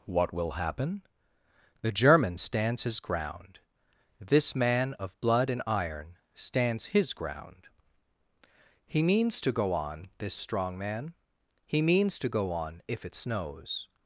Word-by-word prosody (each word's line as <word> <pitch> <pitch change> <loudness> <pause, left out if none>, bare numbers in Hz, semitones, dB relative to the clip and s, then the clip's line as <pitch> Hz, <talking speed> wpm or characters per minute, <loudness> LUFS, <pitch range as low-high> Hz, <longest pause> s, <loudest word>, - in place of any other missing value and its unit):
"What 90 -3 0
will 85 -1 -3
happen? 130 - -4 0.8
The 110 - -1
German 120 - +6
stands 110 +6 +1
his 115 -2 +1
ground. 85 +4 -7 0.6
This 145 +10 +4
man 125 +1 +2
of 95 0 -11
blood 120 +2 +3
and 125 -1 -2
iron 85 -6 -4 0.2
stands 120 -3 0
his 205 -2 +3
ground. 85 +4 -10 1.2
He 155 - 0
means 220 +6 +4
to 130 - +1
go 105 -6 -1
on. 80 +2 -5
This 100 -3 -4
strong 90 +1 -3
man. 110 - -6 0.5
He 150 - 0
means 185 +4 +3
to 130 - -2
go 100 -5 -2
on 85 0 -6
if - - -6
it - - -8
snows. - - -2
110 Hz, 140 wpm, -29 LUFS, 90-130 Hz, 1.2 s, German